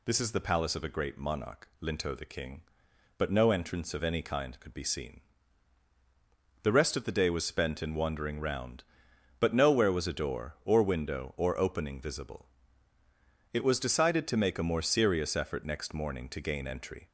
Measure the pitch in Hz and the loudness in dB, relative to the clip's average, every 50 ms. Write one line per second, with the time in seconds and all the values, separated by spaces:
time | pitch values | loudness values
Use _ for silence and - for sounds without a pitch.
0 | _ - 117 - 127 110 - 95 - - 87 85 82 80 - - 78 78 - 80 | _ 0 0 0 0 0 -2 -2 0 2 0 2 2 0 -2 -4 -6 -4 -4 -4
1 | 73 69 69 69 69 73 76 71 62 - 50 _ - _ _ _ - 80 78 76 | -4 -4 -6 -6 -4 -4 -4 -4 -6 -10 -14 _ -20 _ _ _ -4 -4 -4 -2
2 | - 73 65 - - - - 76 65 64 69 - - _ _ _ _ _ _ _ | -4 -6 -6 -6 -10 -12 -10 -10 -10 -10 -12 -14 -18 _ _ _ _ _ _ _
3 | _ _ _ _ 98 82 95 107 113 113 104 90 85 - - 87 80 - - 76 | _ _ _ _ 0 2 4 6 6 6 4 2 0 -4 -6 -6 -6 -4 -4 -2
4 | 80 82 85 82 78 - 82 71 69 64 62 - - - - 69 67 - - - | -2 0 -2 -2 -4 -4 -6 -4 -4 -6 -10 -14 -18 -14 -12 -6 -4 -4 -4 -4
5 | 62 - - - _ _ _ _ _ _ _ _ _ _ _ _ _ _ _ _ | -6 -12 -16 -20 _ _ _ _ _ _ _ _ _ _ _ _ _ _ _ _
6 | _ _ _ _ _ _ _ _ _ _ _ _ - 110 110 139 165 - - 143 | _ _ _ _ _ _ _ _ _ _ _ _ 0 4 4 6 4 4 0 -2
7 | 113 120 90 101 92 87 85 82 - - - - 85 80 80 - 80 78 78 80 | -4 -2 2 2 2 4 2 0 -2 -2 0 0 0 0 0 -4 -6 -4 -2 -2
8 | 80 80 78 73 76 73 73 76 76 76 71 65 62 62 62 64 - _ _ _ | -2 -2 -2 -4 -4 -6 -6 -4 -4 -4 -4 -6 -8 -10 -14 -18 -20 _ _ _
9 | _ _ - _ _ _ _ _ 117 110 110 120 139 151 143 123 110 98 92 90 | _ _ -20 _ _ _ _ _ 0 2 4 6 6 6 6 6 4 4 4 2
10 | 85 87 76 - 78 69 64 58 60 69 - _ _ 95 107 113 107 98 92 80 | 0 -2 -4 -2 -2 -2 -2 -4 -8 -12 -16 _ _ 4 4 4 6 4 2 0
11 | 76 71 71 65 65 65 - - 85 90 - - 95 92 - - 78 71 69 67 | 0 -2 -4 -6 -6 -10 -4 0 0 0 2 2 0 0 0 -2 -4 -4 -8 -8
12 | 69 76 71 76 67 - - - - _ _ _ _ _ _ _ _ _ _ _ | -8 -8 -8 -8 -10 -12 -14 -18 -18 _ _ _ _ _ _ _ _ _ _ _
13 | _ _ _ _ _ _ _ _ _ _ - 120 - 131 131 - - 123 - - | _ _ _ _ _ _ _ _ _ _ -4 2 2 2 2 2 2 0 2 4
14 | 160 170 165 165 156 - 127 110 104 95 - - 85 85 82 82 80 - - 117 | 4 4 4 2 0 0 2 2 2 2 2 0 -2 0 0 0 0 0 2 4
15 | 113 104 90 80 76 - - 80 73 - - - - 73 76 - - - - 78 | 4 4 4 2 0 0 -2 -2 -2 -2 -6 -6 -4 -6 -6 -6 -6 -8 -6 -4
16 | 76 76 67 62 64 65 - - 73 80 73 71 67 65 67 65 - - - - | -4 -4 -4 -6 -10 -10 -10 -8 -4 -4 -4 -4 -4 -6 -8 -8 -10 -12 -14 -16
17 | - _ | -16 _